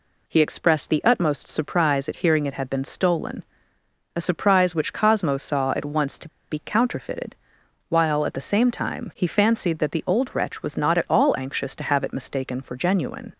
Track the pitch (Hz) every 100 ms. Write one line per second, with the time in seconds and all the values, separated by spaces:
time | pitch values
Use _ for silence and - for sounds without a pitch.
0 | _ _ _ 160 151 - 170 156 - 151
1 | - - 165 143 - - 151 180 156 139
2 | - - 170 156 143 135 135 135 135 -
3 | 180 170 - - - _ _ _ _ _
4 | _ 170 - 165 208 190 180 165 - -
5 | 214 220 156 139 - 143 135 156 147 151
6 | 139 - - _ _ 151 - 214 247 139
7 | - - - - _ _ _ _ _ 165
8 | 160 151 151 147 - 208 247 - - 71
9 | - - 175 - 208 226 175 160 151 160
10 | - 208 262 123 90 - 151 - 151 170
11 | - 165 285 143 135 - - - 143 143
12 | 139 135 - 135 131 127 - 135 175 196
13 | 131 - -